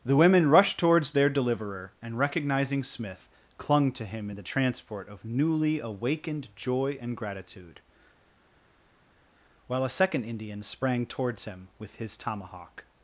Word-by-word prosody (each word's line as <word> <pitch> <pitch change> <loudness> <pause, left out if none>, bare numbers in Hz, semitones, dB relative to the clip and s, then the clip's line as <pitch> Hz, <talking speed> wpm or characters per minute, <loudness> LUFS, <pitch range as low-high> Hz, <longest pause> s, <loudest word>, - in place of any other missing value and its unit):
The 135 +3 +2
women 170 +1 +8
rushed 195 +7 +7
towards 170 -4 +4
their 140 -1 +5
deliverer, 110 -9 -2
and 115 0 -8
recognizing 140 -1 0
Smith, 115 -8 -7 0.3
clung 145 -2 +3
to 125 -3 -8
him 105 0 -8
in 100 - -9
the 100 - -12
transport 115 -3 -3
of 100 0 -16
newly 155 +5 +1
awakened 140 - -4
joy 135 +5 -2
and 120 -1 -6
gratitude; 95 -5 -10 1.9
while 130 +1 -1
a 130 - -1
second 190 -4 +2
Indian 110 -2 -8
sprang 120 +3 -2
towards 125 -3 -4
him 95 -3 -12
with 110 -2 -14
his 110 -2 -6
tomahawk. 90 -7 -9
125 Hz, 145 wpm, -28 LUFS, 105-140 Hz, 1.9 s, women